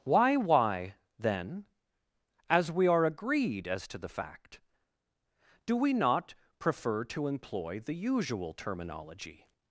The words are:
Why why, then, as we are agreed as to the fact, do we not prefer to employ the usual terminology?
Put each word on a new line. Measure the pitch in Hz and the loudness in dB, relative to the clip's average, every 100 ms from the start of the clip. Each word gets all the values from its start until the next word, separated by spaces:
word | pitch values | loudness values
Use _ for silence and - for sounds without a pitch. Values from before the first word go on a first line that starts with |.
Why | - 175 247 | 4 4 4
why, | 285 190 147 110 92 90 - _ - | 2 6 6 6 0 -6 -12 _ -2
then, | 113 98 90 185 202 _ _ _ _ _ _ _ _ | 0 0 -4 -10 -14 _ _ _ _ _ _ _ _
as | 170 170 | 2 2
we | 165 180 | 2 4
are | 170 | 4
agreed | 160 151 226 294 226 101 90 | 2 -2 -4 -2 -2 -4 -4
as | 92 - | -6 -6
to | 92 | -12
the | - | -10
fact, | - 78 - _ - _ _ _ _ _ _ _ _ _ _ - | -8 -10 -12 _ -20 _ _ _ _ _ _ _ _ _ _ -2
do | |
we | 240 277 | 0 2
not | 254 135 147 - - _ _ | 4 4 2 -2 -20 _ _
prefer | 170 - 120 107 | -2 0 -2 -2
to | 117 156 147 | -4 -4 -4
employ | 139 - 104 82 101 | -6 -6 -6 -4 -6
the | 113 | -8
usual | 170 226 262 156 110 85 | -6 -4 -4 -2 -4 -6
terminology? | - - 90 85 78 78 85 82 78 _ _ _ | -8 -8 -6 -8 -10 -12 -14 -16 -16 _ _ _